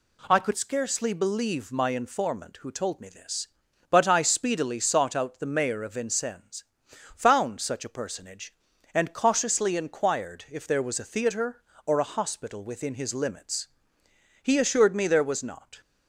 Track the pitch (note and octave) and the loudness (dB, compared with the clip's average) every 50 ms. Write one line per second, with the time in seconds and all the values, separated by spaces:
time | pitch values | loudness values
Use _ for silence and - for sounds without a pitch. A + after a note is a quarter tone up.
0 | _ _ _ _ - - F#3 F#3+ F#3+ - G3+ - - - C4+ C#4 C4+ - - - | _ _ _ _ 2 4 4 4 4 0 -4 -4 -4 -2 -2 -2 -2 -2 -4 -2
1 | A#3 A#3 G3+ E3 F#3+ G3 G3+ A3 A#3+ A3 F#3 C3+ G#2 - B2+ C3 B2+ B2+ B2+ B2 | -2 -4 0 0 0 0 0 0 -2 -2 -2 -4 -6 -4 -2 0 0 0 0 -2
2 | A#2+ A#2 - - G3 F3 C3+ F#2+ E2+ - - - - C3+ - - F#3 F#3+ F3+ - | -4 -6 -4 -4 -2 -2 -2 -6 -10 -16 -18 -14 -14 -12 -6 -4 -4 -4 -4 -6
3 | G#2 F#2+ - F#2 - - - - - _ _ _ _ _ _ _ _ _ - F3+ | -14 -20 -18 -20 -12 -8 -8 -8 -8 _ _ _ _ _ _ _ _ _ 6 6
4 | F3+ F#3+ F3+ E3+ D#3 - - - - B3 A#3 F3 D3 B2 A#2+ A#2 - - - D#3+ | 8 8 4 4 4 2 0 0 0 -2 0 0 0 -2 -2 -2 -2 2 4 4
5 | C#3 B2+ - C#3 C3 B2+ - _ D3 C#3 C#3+ D#3 D3+ C3 A2 G#2+ A2 G#2 G2+ B2 | 2 2 0 -2 -4 -4 -6 _ -8 -2 0 0 0 0 -2 -4 -6 -8 -6 -8
6 | A#2 A2+ - - - B2 G2 F2+ _ _ - - _ _ _ _ _ _ - - | -6 -4 -4 -4 -4 -6 -10 -12 _ _ -18 -18 _ _ _ _ _ _ -20 -20
7 | - - - - - A#3 C4+ C#4 F#3 B2 G#2 F#2 - - B2+ - - A#2 _ B2+ | -20 -20 -16 2 4 4 6 6 2 -2 -6 -8 -6 -6 -6 -6 -8 -12 _ -10
8 | A2 G2 - - F#2 F#2 F#2+ G2 - - _ _ _ _ _ _ _ _ _ E3 | -10 -8 -10 -14 -14 -18 -16 -16 -16 -18 _ _ _ _ _ _ _ _ _ -2
9 | E3 E3+ - - - A3+ A3 - - A#3 - - G#3+ G3 F3 E3+ D#3+ D3+ - - | -2 -2 -4 2 2 2 2 2 -2 -2 -2 0 0 0 0 -2 -4 -6 -6 0
10 | - F#3+ E3+ B2 G2 F2 F2 F2 - - D3 D3+ - - D3+ C#3 B2+ B2 A#2 - | 0 0 0 0 -4 -8 -12 -16 -18 -12 -12 -12 -2 0 0 0 0 -2 -4 -6
11 | G#2+ - - A3 A#3 A#3 G3 G#3+ A#3 A#3+ A#3+ _ _ _ _ - _ - D3+ D3 | -8 -4 -4 0 0 0 0 0 -4 -6 -6 _ _ _ _ -10 _ 0 2 2
12 | C#3+ - - A3 G3+ - - _ - A#2 - G#2 G2+ A2+ B2 - D3+ C#3+ B2+ A#2 | 2 0 -2 -4 -4 -4 -6 _ -12 -12 -12 -10 -10 -10 -10 -6 -6 -8 -6 -6
13 | C#3 A2+ A#2+ C3 D3 C3+ F2+ - _ - - - - _ _ _ _ _ _ _ | -6 -6 -4 -2 -4 -4 -4 -8 _ -8 -8 -8 -8 _ _ _ _ _ _ _
14 | _ _ _ _ _ _ _ _ _ - C4+ C#4+ B3+ - - B3+ A3 G3 F3 G3+ | _ _ _ _ _ _ _ _ _ 2 4 4 4 2 6 6 6 6 6 2
15 | G3+ F3+ D#3+ D#3 D3 C#3 C#3 - C3+ A2+ E2+ - - _ - - _ _ _ _ | 2 4 4 4 4 2 -2 -4 -4 -8 -10 -12 -16 _ -20 -20 _ _ _ _
16 | _ | _